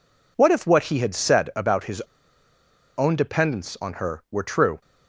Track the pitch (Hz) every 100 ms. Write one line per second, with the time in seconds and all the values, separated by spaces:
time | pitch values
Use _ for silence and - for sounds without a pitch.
0 | _ _ _ - 311 330 165 160 - 139
1 | 120 92 - 123 85 - 107 95 - 101
2 | - _ _ _ _ _ _ _ _ -
3 | 143 160 143 - 160 113 87 - 98 87
4 | 90 78 _ 101 92 - 117 73 _ _